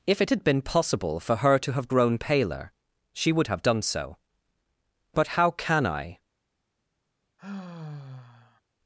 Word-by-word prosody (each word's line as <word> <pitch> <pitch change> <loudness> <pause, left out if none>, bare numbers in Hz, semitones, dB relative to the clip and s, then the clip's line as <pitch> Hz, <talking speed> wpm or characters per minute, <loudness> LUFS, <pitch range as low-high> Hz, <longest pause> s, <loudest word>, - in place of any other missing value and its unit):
If 195 +2 +2
it 200 - +2
had 270 -8 0
been 140 -3 +3
possible 130 - -1
for 115 +6 -1
her 135 +3 +4
to 140 +1 -5
have 130 -2 -5
grown 120 -2 +3
paler, 140 0 -2 0.4
she 160 - 0
would 160 -1 +1
have - - -4
done 115 -3 +2
so." 95 - -4 1.0
But 155 -1 +2
how 175 0 +3
can 155 -5 0
I?" 75 -7 -6
140 Hz, 135 wpm, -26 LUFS, 120-160 Hz, 1.0 s, her